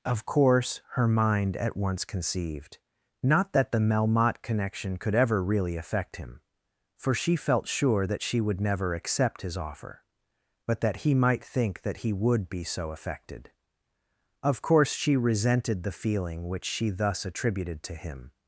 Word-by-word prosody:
Of 125 -4 -2
course 125 -3 +4
her 120 -2 +2
mind 105 -3 +2
at 115 - -3
once 95 -2 -2
conceived, 85 -6 -5 0.4
not 155 +9 +3
that 135 -3 +3
the 115 - +3
Melmotte 110 +2 +3
connection 100 -3 -3
could 105 +3 -3
ever 115 -5 +4
really 95 -3 0
affect 85 0 -4
him, - - -13 0.6
for 130 - 0
she 170 +8 +1
felt 160 - +1
sure 110 -9 +2
that 105 - -3
she 120 - 0
would 105 -3 -1
never 95 -4 0
accept 85 - 0
his 90 -3 -6
offer, 75 -1 -10 0.6
but 115 -1 0
that 110 -3 0
he 145 +5 +2
might 125 -2 +3
think 115 -8 -2
that - - -5
he 115 -3 -2
would 105 -1 +1
be 90 -3 -6
so 80 -1 -4
affected. 80 0 -10 0.9
Of 140 -2 0
course 155 -3 +5
she 145 -2 +2
resented 120 -3 +1
the 100 - -6
feeling 90 -6 -3
which 90 0 -6
she 110 -2 -1
thus 100 0 -1
attributed 90 -4 -3
to 85 - -8
him. 70 -7 -12
105 Hz, 165 wpm, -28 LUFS, 90-120 Hz, 0.9 s, course